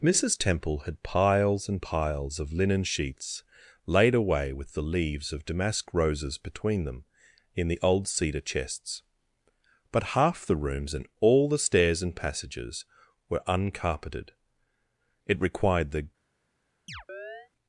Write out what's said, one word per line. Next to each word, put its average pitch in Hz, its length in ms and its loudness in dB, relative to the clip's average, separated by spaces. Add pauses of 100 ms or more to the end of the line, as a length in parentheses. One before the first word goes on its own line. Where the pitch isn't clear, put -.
Missus 190 320 2
Temple 80 500 0
had - 180 -10
piles 101 640 4
and 98 100 -2
piles 73 600 -2
of 73 120 -4
linen 95 320 2
sheets - 600 -6 (420)
laid 107 300 4
away 80 360 2
with 67 220 -10
the 78 80 -4
leaves 78 500 -2
of 73 140 -8
damask 92 480 -4
roses 78 460 0
between 104 460 -2
them 64 180 -8 (500)
in 87 140 0
the 85 160 0
old 95 240 4
cedar 73 320 -2
chests, - 640 -8 (880)
but - 240 -2
half 156 320 2
the 92 80 4
rooms 71 400 -4
and 65 100 -6 (140)
all 135 280 6
the 147 120 0
stairs 85 420 4
and 87 140 -2
passages - 680 -8 (440)
were - 140 -2
uncarpeted. - 880 -4 (960)
It 98 120 0
required 87 520 2
the 76 160 -4 (1600)